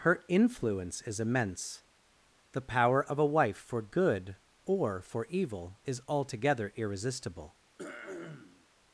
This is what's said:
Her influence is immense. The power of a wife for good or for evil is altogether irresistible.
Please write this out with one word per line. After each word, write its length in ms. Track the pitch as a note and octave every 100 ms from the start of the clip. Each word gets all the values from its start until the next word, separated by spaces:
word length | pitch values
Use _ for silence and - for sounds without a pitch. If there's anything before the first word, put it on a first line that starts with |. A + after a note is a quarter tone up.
Her 220 | E3 F3 -
influence 720 | F3+ A#3 - A#2 G2 F2+ -
is 180 | - G#2
immense. 640 | A2+ B2+ G#2 F2 - - _ _ _ _ _ _ _
The 140 | C3+ B2+
power 380 | B2 A#2+ C3+
of 140 | D3 C#3+
a 60 |
wife 320 | D3 D#3 B2 F#2+
for 260 | - A#2+
good 520 | G#2+ E3+ F#3 G2+ F#2 F#2+ _ _
or 340 | - G3 B2+ F#2
for 280 | - A#2 A2+
evil 500 | F3+ E3 G2+ F2 G2
is 160 | - B2+ -
altogether 680 | C#3+ C3+ A2 C#3+ B2+ G2+
irresistible. 800 | - G#2+ G2 A#2 C3 G#2 E2 D#2 _ _ - E3+ - - F3+ E3+ C#3+ B2 - _ _ _